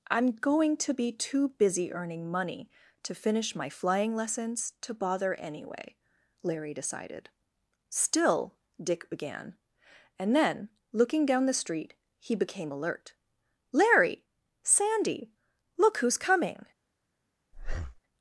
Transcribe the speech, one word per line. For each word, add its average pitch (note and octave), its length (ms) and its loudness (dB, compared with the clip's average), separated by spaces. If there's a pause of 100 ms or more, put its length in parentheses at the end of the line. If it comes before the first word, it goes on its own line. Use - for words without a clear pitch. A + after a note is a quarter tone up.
"I'm B3 220 2
going D4+ 460 2
to D4+ 160 -2
be A#3+ 180 -2
too C#4 380 -2
busy F#3 440 2
earning E3+ 380 -6
money F3+ 380 -4 (340)
to - 120 -10
finish A3 400 -2
my C#3+ 140 -6
flying G3+ 460 0
lessons A3+ 640 -4
to A3+ 140 -8
bother, F#3+ 400 -2
anyway," - 600 -12 (460)
Larry D#3 320 -4
decided. - 560 -8 (580)
"Still," - 680 2 (260)
Dick E3+ 300 -2
began, D3+ 460 -10 (600)
and G3+ 180 2
then, G#3 340 2 (220)
looking A#3+ 360 2
down C4 180 2
the C4 80 2
street, D#3+ 400 -4 (240)
he - 160 -4
became F#3 380 -2
alert. C#3+ 420 -6 (580)
"Larry! D#4+ 540 6 (380)
Sandy! G4+ 680 2 (460)
Look F#4 220 4
who's B3 180 2
coming. - 480 0 (1600)